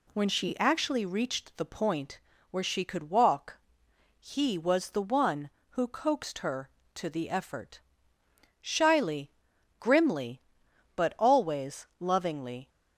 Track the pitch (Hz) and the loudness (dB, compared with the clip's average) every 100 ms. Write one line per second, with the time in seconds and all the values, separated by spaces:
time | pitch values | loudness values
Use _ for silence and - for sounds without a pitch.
0 | _ 208 202 - 226 - 220 320 - 262 | _ -2 0 0 -2 0 0 0 0 -2
1 | 190 196 247 - - - 165 - 214 156 | -2 -2 -2 -4 -8 -8 -8 -2 0 0
2 | 139 - _ _ _ 180 185 - 180 180 | -6 -16 _ _ _ -6 -4 -4 -4 -6
3 | 151 202 226 139 - - _ _ _ _ | 0 4 4 2 -6 -20 _ _ _ _
4 | _ _ - 269 285 180 170 185 - 208 | _ _ -10 -2 -2 0 0 0 0 -6
5 | 196 269 247 147 147 _ _ - 247 - | 0 2 2 0 -8 _ _ -4 -4 -2
6 | 311 302 - - 170 135 135 _ _ - | -2 -2 -6 -6 -6 -6 -10 _ _ -8
7 | 170 156 160 185 - 131 95 - _ _ | -6 -4 -4 -4 -4 -12 -12 -20 _ _
8 | _ _ _ _ _ _ - - 320 320 | _ _ _ _ _ _ -6 2 4 4
9 | 185 147 143 _ _ _ _ _ 214 294 | 2 -4 -10 _ _ _ _ _ 4 6
10 | 330 156 120 131 _ _ _ _ _ - | 6 0 -6 -12 _ _ _ _ _ 0
11 | 165 - 226 277 165 143 135 - - _ | 0 4 6 6 4 -4 -6 -10 -18 _
12 | 180 185 180 151 127 123 135 _ _ | 0 2 0 -4 -8 -10 -14 _ _